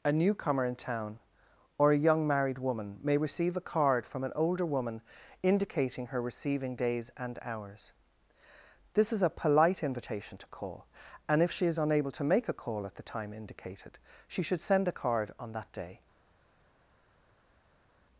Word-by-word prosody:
A 145 - +3
newcomer 155 -5 +2
in 125 0 -2
town 115 -3 -5 0.6
or 145 0 +7
a 150 - +6
young 155 +1 +4
married 140 -3 +1
woman 115 -6 -4
may 145 0 +3
receive 170 +4 +1
a 185 - -5
card 140 -6 +3
from 130 +3 -7
an 130 - -3
older 175 +3 +1
woman 120 -7 -3 0.4
indicating 175 -10 +1
her 125 0 -3
receiving 130 +2 -2
days 120 0 -1
and 125 -1 -7
hours. 105 -3 -9 1.0
This 215 +2 +6
is 215 - +1
a 175 - +5
polite 160 +4 +4
invitation 120 -7 -5
to - - -11
call, - - -11 0.4
and 150 +2 +6
if 175 - +1
she 180 - +2
is 165 -1 +1
unable 150 -2 +2
to 145 - -5
make 225 - +3
a - - +1
call 105 -4 -6
at 100 - -16
the - - -13
time 110 -2 -7
indicated 105 -3 -13 0.3
she - - -3
should 175 0 0
send 195 +1 +3
a 180 - -2
card 115 -5 -1
on 120 -2 -10
that 110 -1 -9
day. - - -10
140 Hz, 170 wpm, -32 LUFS, 120-160 Hz, 1.0 s, or